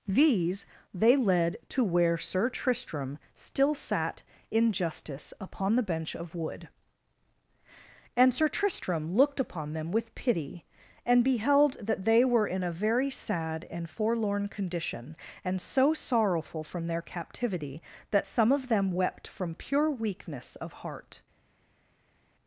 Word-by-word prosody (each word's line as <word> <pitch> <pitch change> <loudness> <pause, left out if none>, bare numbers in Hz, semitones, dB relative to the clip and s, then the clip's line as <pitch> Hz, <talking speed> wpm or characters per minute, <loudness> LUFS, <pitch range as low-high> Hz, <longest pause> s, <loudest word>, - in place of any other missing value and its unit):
These 195 - +3 0.3
they 225 +7 +6
led 180 -10 +2
to 260 - +2
where 175 -4 +3
Sir 185 +7 +1
Tristram 150 - -2 0.2
still 275 +2 +1
sat 290 - -2 0.3
in 225 0 +3
justice 165 -6 -3
upon 195 +2 -1
the 250 - +3
bench 160 -5 -3
of 170 0 -8
wood. 165 -2 -5 1.5
And 255 +1 +7
Sir 310 +5 +3
Tristram 180 - 0
looked 280 +3 +4
upon 155 - -3
them 160 +1 -4
with 225 +2 -1
pity 170 - -2 0.4
and 245 0 +5
beheld 270 +3 +4
that 215 -2 -2
they 225 +3 +5
were 240 -4 +3
in 185 -1 -2
a 175 - -1
very 220 +10 +1
sad 160 -9 -2
and 170 -1 -5
forlorn 215 +1 0
condition 170 - -5 0.3
and 185 0 -1
so 270 - +3
sorrowful 195 - 0
from 165 +1 -5
their 170 0 -1
captivity 170 - -5 0.3
that 200 - +3
some 230 0 +3
of 270 -2 +1
them 200 -4 +2
wept 180 +1 -1
from 170 -3 -5
pure 295 - +1
weakness 195 - -5
of - - -8
heart. - - -10
195 Hz, 140 wpm, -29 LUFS, 170-245 Hz, 1.5 s, And